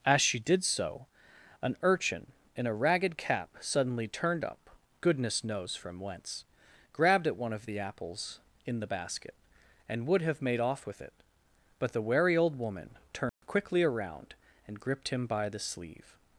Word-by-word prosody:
As 140 +1 +8
she 125 - +6
did 180 +11 +3
so, - - 0 0.6
an - - -1
urchin 185 -1 +3 0.3
in 125 - -3
a 115 - +1
ragged 165 - +3
cap - - -1
suddenly 125 -5 +1
turned 170 +8 -1
up, - - -8 0.3
goodness 130 - +2
knows 100 -5 -4
from 90 +1 -10
whence, 95 -2 -8 0.5
grabbed 175 +2 +6
at - - 0
one 120 -2 -3
of 110 +2 -9
the 105 -1 -5
apples 95 -4 -7 0.3
in 120 -2 -3
the 105 - -5
basket 90 -3 -6 0.5
and 115 +3 -4
would 190 0 +5
have 160 -3 -1
made 120 -2 +1
off 130 +3 0
with 100 - -9
it, - - -14 0.7
but - - -1
the 115 - -1
wary 165 +10 +5
old 165 -5 +4
woman 110 -6 -6 0.2
turned - - -5
quickly 180 -4 +2
around 100 - -2 0.3
and 105 0 -11
gripped 135 +3 -3
him 125 -2 -1
by 105 -2 -1
the 105 0 -8
sleeve. 85 -3 -8
120 Hz, 170 wpm, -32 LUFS, 105-160 Hz, 0.7 s, As